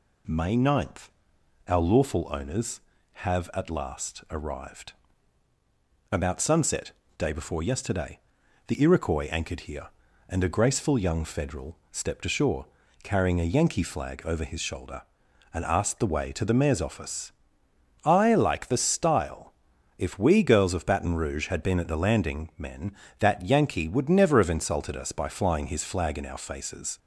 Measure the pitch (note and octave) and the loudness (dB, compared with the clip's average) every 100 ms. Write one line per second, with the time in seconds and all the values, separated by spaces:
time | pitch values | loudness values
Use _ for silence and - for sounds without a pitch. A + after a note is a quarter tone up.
0 | _ _ - D#2+ E2+ A#2 C3+ C#3+ C#2+ - | _ _ -4 -2 0 2 2 2 -2 -10
1 | - _ _ _ _ _ - F2+ E2+ A#2 | -20 _ _ _ _ _ 0 2 6 4
2 | C3+ F2+ D#2 D2 C#2 F#2 A#2+ - _ _ | 4 -2 -4 -6 -4 -4 -6 -10 _ _
3 | _ - G2 F2+ F2 F#2+ F#2 D#2 C2+ - | _ -8 -2 -2 -2 -8 -4 -6 -6 -8
4 | - - - D#2+ D2+ C2 C#2 - - - | -12 -12 -10 -8 -6 -8 -10 -16 -20 -20
5 | _ _ _ _ _ _ _ _ _ _ | _ _ _ _ _ _ _ _ _ _
6 | _ F#2+ F2+ F2 - D#3+ - - - _ | _ 0 0 0 2 2 2 -2 -8 _
7 | _ - D#2 D2+ - E2+ F2 C3 - F2+ | _ -6 -4 -4 -6 -4 -2 -4 -4 -6
8 | C2 - _ _ _ _ - A#2+ D3+ F3+ | -6 -14 _ _ _ _ -8 2 4 4
9 | - D2+ D2 E2 D#2+ D2+ - C#2+ - _ | 2 -2 -2 -4 -4 -8 -8 -12 -14 _
10 | _ _ - F#2 F#2 F#2+ A#2+ C#3 - C3+ | _ _ -6 0 0 4 2 2 0 0
11 | F2+ E2 D#2+ - C#2+ D2 C2+ - _ - | 0 -2 -4 -6 -8 -10 -14 -16 _ -8
12 | - - F#2 - C#3+ C2+ - _ _ _ | -6 -6 -6 0 0 0 -8 _ _ _
13 | - G2+ F#2 F2+ E2+ B2 E3 - E2 - | -2 2 2 2 2 2 2 0 -4 -6
14 | C2 C2+ D#2+ E2 D#2 D2+ - C2+ B1+ C2 | -8 -8 -6 -4 -4 -6 -8 -10 -12 -14
15 | - _ _ _ _ E2 - E2+ G#2 - | -14 _ _ _ _ -6 0 0 0 -2
16 | A2+ D2+ C2+ - G2 A#2+ C#3+ G2+ C#2+ - | 0 0 -4 -4 0 4 4 2 -2 -8
17 | - - - _ _ _ _ _ _ _ | -10 -10 -12 _ _ _ _ _ _ _
18 | D3 F3+ A3+ G#3+ F#2 D2 - - - - | 2 4 6 4 4 0 -2 -2 0 0
19 | E3+ C#3 C#2 B1 - _ _ _ _ - | 2 2 0 -10 -18 _ _ _ _ -6
20 | F2+ - A#2+ G#3+ E3 G#2+ F#2+ F2 - G2 | -6 2 6 6 8 6 6 0 0 0
21 | F2 E2 D#2 D2 - F2 F#2+ F#2 D#2+ D#2+ | 2 -2 -2 -4 -4 -2 0 0 0 -2
22 | F#2+ A2+ D#2+ C#2+ E2 - C#2+ C2 G2 - | 2 2 0 -4 -10 -10 -12 -8 -10 -10
23 | - _ G#2 - F2+ C#3 C#3+ F#2+ D#2+ A2+ | -20 _ 2 2 2 4 4 0 -2 -2
24 | C3+ F#3+ F#3+ C3+ E2+ D#2+ - D2 - - | 2 4 8 6 6 2 0 -4 -4 -8
25 | - - D2 - G2 D#2 C#2 D#2 - F#2+ | -8 -6 -6 -2 0 0 -2 -6 -4 -2
26 | D#2+ C#2+ C#2 C2 - C#2 - - - - | -2 -4 -8 -12 -10 -10 -10 -10 -12 -10